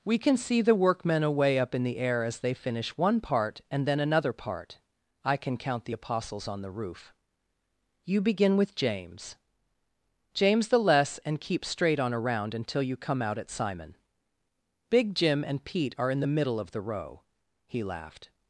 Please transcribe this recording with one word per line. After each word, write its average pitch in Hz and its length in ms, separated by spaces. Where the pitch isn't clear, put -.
We 226 140
can 277 180
see 240 260
the 226 120
workmen 180 500
away 143 360
up 127 160
in 127 80
the 123 140
air 123 260
as 113 160
they 127 160
finish 117 420
one 208 240
part 107 480
and 139 180
then 143 120
another 147 340
part. - 460
I 139 140
can 127 200
count 123 280
the 120 80
Apostles 110 560
on 101 140
the 98 100
roof. 92 420
You 196 160
begin 196 380
with 202 180
James 95 600
James 214 340
the 247 100
Less 151 420
and 151 200
keep - 240
straight 160 340
on 123 140
around 113 420
until 113 280
you 131 160
come 131 240
out 107 160
at - 120
Simon. 92 460
Big 226 240
Jim 147 300
and 139 200
Pete - 340
are 127 120
in 135 100
the 143 140
middle 131 260
of 95 120
the 107 100
row." 90 400
He 120 160
laughed. 85 460